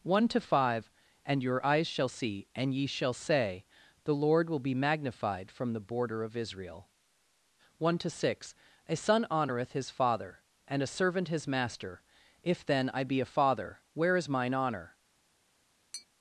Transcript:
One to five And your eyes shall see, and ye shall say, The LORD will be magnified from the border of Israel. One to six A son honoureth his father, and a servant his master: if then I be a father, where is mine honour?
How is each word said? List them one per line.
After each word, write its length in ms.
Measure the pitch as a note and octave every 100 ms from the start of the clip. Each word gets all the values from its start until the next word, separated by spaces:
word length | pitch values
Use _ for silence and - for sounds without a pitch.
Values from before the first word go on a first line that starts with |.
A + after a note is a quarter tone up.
One 240 | - G3 A#3
to 120 | A#3+
five 480 | - D3 B2+ A#2 - _ _ _
And 200 | - C#3
your 200 | B2+ B2+
eyes 220 | C3+ D3+
shall 220 | E3 -
see, 420 | B2+ - A2+ G2 -
and 180 | - C3+
ye 140 | C3 C#3
shall 260 | - C#3
say, 520 | B2 - D3 G#2+ F#2 - - - _
The 100 | -
LORD 340 | C#3+ D3+ D#3+ E3
will 120 | D3+
be 140 | C3+
magnified 760 | B2+ C#3+ D#3 C#3 - G#2+ F#2+ G2
from 220 | - B2
the 80 | A2+
border 420 | G2 A#2+ B2 A2
of 140 | A2 A#2
Israel. 520 | G#2+ F#2 F2+ E2 - _ _ _ _ _ _ _ _ _
One 200 | D#3+ E3+
to 120 | E3+
six 440 | - C#3+ G#2+ - - - _ -
A 60 |
son 320 | D#3+ - A3 A#3
honoureth 440 | D#3+ C#3+ A#2+ B2+
his 180 | C#3+ B2+
father, 520 | - B2+ A2 F#2+ - _ _ -
and 140 | C#3
a 100 | C3
servant 340 | - F#3 F3+ E3
his 220 | D#3+ C#3+
master: 540 | C3 B2 - F#2+ F2+ _ _ _ _
if 200 | B2+ C3
then 260 | - C3+ B2+
I 120 | B2+
be 160 | C3+ C3+
a 60 |
father, 580 | B2 - C#3 A#2 F2+ - _
where 220 | D3 E3+
is 140 | F3+ C#3+
mine 260 | C3+ B2
honour? 420 | C3+ C3 G#2 E2 _ _ _ _ _ _ _ _ _ _ - _ _